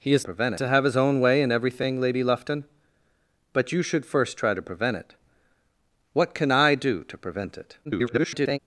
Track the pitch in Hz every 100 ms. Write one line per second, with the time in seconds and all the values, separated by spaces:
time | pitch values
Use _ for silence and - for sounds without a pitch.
0 | 135 139 - 92 120 101 131 135 139 127
1 | 135 139 127 135 135 117 123 - 135 131
2 | 127 127 123 123 - 147 143 _ _ _
3 | _ _ _ _ _ 131 123 170 165 160
4 | 131 143 120 - 113 92 - 87 120 92
5 | - _ _ _ _ _ _ _ _ _
6 | _ 143 143 - 143 131 147 143 135 95
7 | - - 92 90 95 - - - 151 101
8 | 123 - - - 139 139